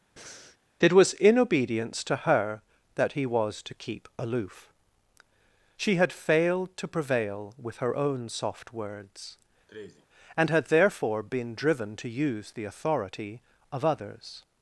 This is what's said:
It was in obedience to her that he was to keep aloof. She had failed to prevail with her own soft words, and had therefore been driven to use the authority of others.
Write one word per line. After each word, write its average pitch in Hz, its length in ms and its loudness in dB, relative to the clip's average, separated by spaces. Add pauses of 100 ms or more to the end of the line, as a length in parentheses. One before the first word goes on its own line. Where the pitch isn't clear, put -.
(800)
It 165 120 6
was 185 200 8
in 214 240 6
obedience 120 680 0
to 147 100 0
her 110 480 2 (320)
that - 160 0
he 139 160 -2
was 110 360 0
to - 120 -14
keep - 320 -10 (100)
aloof. 117 560 -6 (1040)
She 208 180 2
had 180 160 4
failed 175 680 0
to 175 100 -10
prevail 107 760 -4
with 117 160 -10
her 120 180 -2
own 135 340 -4
soft - 440 -8
words, 104 640 -12 (1000)
and 160 120 2
had 160 180 2
therefore 156 540 2
been 117 320 -6
driven 113 440 -2
to 127 120 -10
use 117 420 -4
the 110 120 -10
authority 107 800 -6 (320)
of 135 100 -4
others. 110 600 -6 (180)